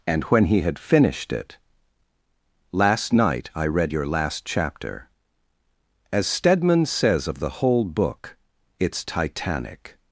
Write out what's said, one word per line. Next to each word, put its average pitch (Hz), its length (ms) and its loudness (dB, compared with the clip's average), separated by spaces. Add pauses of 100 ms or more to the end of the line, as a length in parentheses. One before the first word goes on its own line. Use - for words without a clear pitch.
And 80 180 0
when 113 200 4
he 95 160 4
had 78 180 -2
finished 135 520 2
it: - 260 -10 (1120)
Last 101 420 2
night 95 400 2
I 80 140 -4
read 78 260 0
your 76 160 -4
last 78 380 -4
chapter. 55 640 -6 (1000)
As 101 140 0
Stedman 175 600 2
says 95 420 0
of 71 120 -6
the 71 200 -6
whole 123 240 2
book, 87 520 -4 (440)
it's - 240 -2
titanic. 76 960 -6 (140)